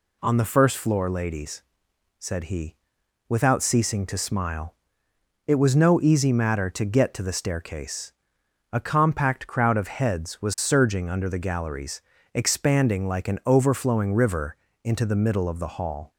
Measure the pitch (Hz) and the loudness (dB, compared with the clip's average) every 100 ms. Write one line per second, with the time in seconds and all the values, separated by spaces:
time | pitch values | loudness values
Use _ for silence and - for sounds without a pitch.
0 | _ _ 117 117 113 139 135 - 113 101 | _ _ 0 0 2 4 4 2 -2 0
1 | 92 90 87 78 76 - _ _ _ _ | 0 -2 -4 -6 -8 -14 _ _ _ _
2 | _ _ - 92 85 92 80 _ _ _ | _ _ -8 -8 -4 -6 -6 _ _ _
3 | _ _ _ 117 135 127 - 120 110 104 | _ _ _ 2 2 2 2 0 0 -4
4 | 95 95 - 101 87 80 80 _ _ _ | -4 -6 -4 -4 -4 -6 -10 _ _ _
5 | _ _ _ _ - 147 139 139 165 175 | _ _ _ _ 0 2 4 6 6 6
6 | 156 151 135 120 113 107 92 - 104 120 | 4 4 4 2 2 0 -2 -4 0 2
7 | 120 - 95 - 101 85 - 80 67 - | 2 -2 -6 -4 -6 -6 -8 -12 -10 -12
8 | - _ _ _ _ _ _ 117 - 151 | -12 _ _ _ _ _ _ -8 -2 2
9 | 156 147 139 131 - - 120 110 92 - | 2 2 -2 -2 -6 0 2 2 -2 -2
10 | 131 87 82 - 104 - - 143 123 101 | -2 -2 -6 -6 -6 -4 2 4 4 2
11 | 87 95 95 90 90 87 82 69 69 - | -2 -2 -2 -4 -4 -4 -4 -8 -10 -14
12 | _ _ _ 120 - - 143 139 131 95 | _ _ _ -4 -2 0 2 2 2 0
13 | 95 92 95 98 - 135 135 127 127 113 | -2 -4 -4 -4 4 4 4 0 0 0
14 | 101 104 123 85 73 - _ _ 113 110 | 2 2 2 0 -6 -10 _ _ -4 -2
15 | 110 104 110 101 87 85 82 - 87 76 | 0 2 2 0 -2 -4 -8 -6 -8 -8
16 | 73 | -12